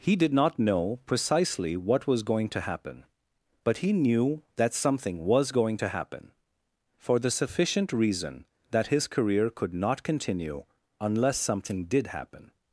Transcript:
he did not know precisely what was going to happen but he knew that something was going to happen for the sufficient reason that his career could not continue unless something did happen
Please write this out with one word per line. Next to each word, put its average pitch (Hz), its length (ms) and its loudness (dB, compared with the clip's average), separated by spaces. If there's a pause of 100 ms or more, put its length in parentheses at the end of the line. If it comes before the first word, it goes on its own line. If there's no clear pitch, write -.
he 190 120 2
did 160 180 2
not 139 240 4
know 104 480 0
precisely 123 720 0
what 101 300 0
was 123 160 0
going 110 260 0
to 98 120 -4
happen 69 440 -8 (580)
but 117 140 2
he 196 160 0
knew 139 480 2 (140)
that 117 180 2
something 101 500 -2
was 127 280 4
going 113 260 2
to 104 140 -2
happen - 420 -8 (680)
for 123 220 2
the 123 120 0
sufficient 180 600 -2
reason 87 540 -2 (260)
that 110 240 0
his 147 140 0
career 107 420 2
could 90 220 -6
not 101 320 -2
continue 87 580 -4 (380)
unless 113 360 0
something 98 460 -4
did 120 240 -2 (120)
happen - 340 -16 (200)